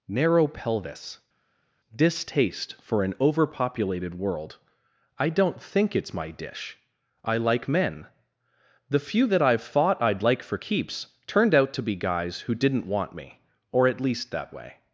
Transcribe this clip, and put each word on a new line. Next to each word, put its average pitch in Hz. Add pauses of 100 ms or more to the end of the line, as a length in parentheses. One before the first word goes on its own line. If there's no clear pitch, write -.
"Narrow 156
pelvis, 107 (760)
distaste 139
for 107
an 95
overpopulated 123
world. 87 (600)
I 151
don't 180
think -
it's -
my 82
dish. - (460)
I 113
like 113
men. 131 (840)
The 139
few 226
that 185
I've 123
thought 165
I'd 101
like 120
for -
keeps -
turned 208
out 135
to 135
be 104
guys 87
who 110
didn't 131
want 98
me, 71 (300)
or 127
at 127
least 127
that 73
way...." 62 (140)